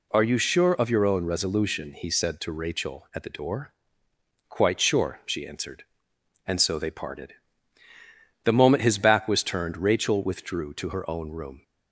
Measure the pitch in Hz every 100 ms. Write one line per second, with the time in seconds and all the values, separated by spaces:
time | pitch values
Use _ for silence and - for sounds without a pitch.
0 | _ 107 110 120 - 175 180 175 117 113
1 | 101 95 85 85 95 104 104 - 76 71
2 | 85 - 85 78 - 78 82 82 - 67
3 | _ 82 - - 73 113 143 _ _ _
4 | _ _ _ _ _ - 95 90 - 139
5 | 73 - - - 71 71 73 67 - _
6 | _ _ _ _ - 95 - 80 80 -
7 | 69 69 65 - _ _ _ _ - -
8 | - - _ _ 113 117 131 139 110 101
9 | 110 107 - 101 - 92 85 82 95 113
10 | - 104 95 90 - 87 73 - 82 95
11 | - 82 78 80 73 69 _ _ _